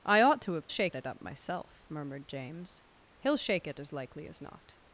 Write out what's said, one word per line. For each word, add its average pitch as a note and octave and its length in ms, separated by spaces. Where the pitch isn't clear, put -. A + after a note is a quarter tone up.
"I G#3 160
ought C4+ 220
to F3+ 100
have D#3 160
shake F3+ 300
it C3 120
up - 140
myself," - 680
murmured C#3 400
James, D3+ 560
"he'll C#4+ 180
shake F#3 300
it C#3+ 140
as C#3+ 120
likely C#3 360
as - 120
not." - 360